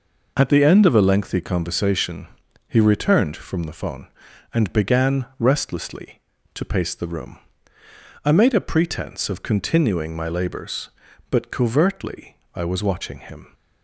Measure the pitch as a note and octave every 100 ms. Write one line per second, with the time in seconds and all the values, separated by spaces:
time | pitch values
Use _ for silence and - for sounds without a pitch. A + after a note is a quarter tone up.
0 | _ _ _ - C3+ D3 C#3+ G3 G3 A#2
1 | F#2+ G2 - F#2+ - F2+ E2 - G2+ F#2+
2 | - E2+ E2 - _ _ _ A#2 G#2+ G#2
3 | - F#3 E2 - - F2+ D#2+ - F#2 C2+
4 | C2+ _ - - _ A#2+ G#2 A2+ G2+ B2+
5 | C3 C#3 B2 _ A#2+ C#3+ - E2+ - -
6 | - - _ _ _ - - G2 E2+ -
7 | E2+ E2 B1 - _ _ _ _ - -
8 | - - D3 D#3+ B3 A3 - D#3+ E3+ -
9 | C#2 - - F#2 - G#2 - E3 C#3 F2
10 | D#2+ E2 E2 E2+ F#2 - F2 - - _
11 | _ - _ B2 - - A#2+ A#2+ F#3 -
12 | - - - _ _ - E2+ F#2 G2+ F#2
13 | - D2 - D2 - _ _ _